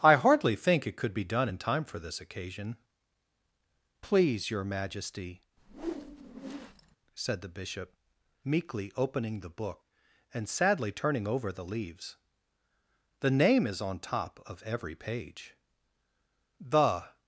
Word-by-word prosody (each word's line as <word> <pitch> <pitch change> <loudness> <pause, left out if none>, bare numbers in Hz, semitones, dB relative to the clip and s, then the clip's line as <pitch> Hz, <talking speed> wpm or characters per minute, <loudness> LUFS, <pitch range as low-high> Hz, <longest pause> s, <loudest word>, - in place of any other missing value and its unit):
I 155 0 +13
hardly 280 - +6
think 175 -7 +3
it - - -5
could 120 - -2
be 105 - -2
done 120 +7 +1
in 95 -6 -5
time 155 +10 0
for - - -10
this - - -7
Occasion, 100 +5 -9 1.2
please 155 - +3
your 105 -4 -2
majesty," 95 -2 -6 1.7
said - - -3
the - - -11
Bishop, - - -9 0.5
meekly, 135 - -1
opening 130 -5 -1
the 90 -2 -12
book, 85 - -8 0.5
and 115 -3 -5
sadly 175 - +3
turning 125 0 -1
over 110 -3 -1
the 95 -1 -10
leaves. 100 -3 -7 1.0
"The 135 - +4
name 210 - +7
is - - -3
on 95 -3 -4
top - - -4
of - - -12
every 110 -8 -5
page." 110 +5 -8 1.1
The 130 - +3
110 Hz, 130 wpm, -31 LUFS, 95-140 Hz, 1.7 s, I